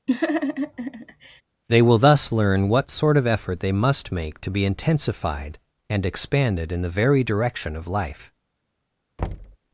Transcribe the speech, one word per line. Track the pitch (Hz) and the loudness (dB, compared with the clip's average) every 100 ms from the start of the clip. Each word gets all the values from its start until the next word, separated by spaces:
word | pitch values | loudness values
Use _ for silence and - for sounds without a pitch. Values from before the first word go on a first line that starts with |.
| - 240 330 311 277 269 294 - 240 220 - _ - - _ _ - | -2 -2 0 -2 -2 -4 -8 -8 -12 -12 -20 _ -20 -20 _ _ 0
They | 117 | 4
will | 120 113 | 6 6
thus | 135 147 - | 6 6 2
learn | 113 101 95 98 | 2 2 2 2
what | 120 - | 2 0
sort | - 151 147 | -2 2 2
of | 120 | 2
effort | 110 - 87 | -2 -2 -4
they | 95 | -2
must | 98 123 139 - | 0 2 0 -2
make | 90 80 - | -6 -6 -8
to | - | -4
be | 98 98 | -2 0
intensified | 98 - 156 - - 85 73 73 - _ _ _ | 0 0 0 0 -2 -4 -6 -10 -14 _ _ _
and | 104 92 | -2 -2
expanded | - - 143 131 92 80 | -2 0 0 0 -2 -4
in | 87 | -4
the | 87 | -2
very | 87 123 139 | 0 2 2
direction | 113 104 120 - - 82 | 2 0 -2 -4 -8 -8
of | 85 | -6
life. | 101 82 - - _ _ _ _ _ _ _ _ - - - - - _ | -4 -4 -10 -20 _ _ _ _ _ _ _ _ -6 -6 -6 -16 -20 _